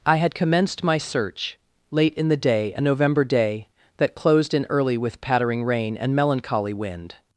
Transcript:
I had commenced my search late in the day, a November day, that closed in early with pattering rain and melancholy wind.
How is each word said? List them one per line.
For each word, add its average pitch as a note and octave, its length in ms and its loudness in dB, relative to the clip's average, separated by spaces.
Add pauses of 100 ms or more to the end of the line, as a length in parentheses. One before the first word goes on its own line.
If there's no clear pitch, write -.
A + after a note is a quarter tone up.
I D#3 120 4
had E3 180 0
commenced F3 500 0
my D#3+ 140 2
search - 600 -6 (340)
late D#3 220 2
in D#3+ 140 -2
the D#3 80 4
day, A2 380 0
a B2+ 80 -4
November C#3+ 440 2
day, A2 440 0 (300)
that C#3+ 160 0
closed D#3 400 2
in C#3 120 0
early C3 320 0
with A#2 240 -4
pattering A#2+ 420 0
rain A2+ 340 -2
and C3 160 -2
melancholy B2+ 600 -2
wind. F2+ 420 -10 (200)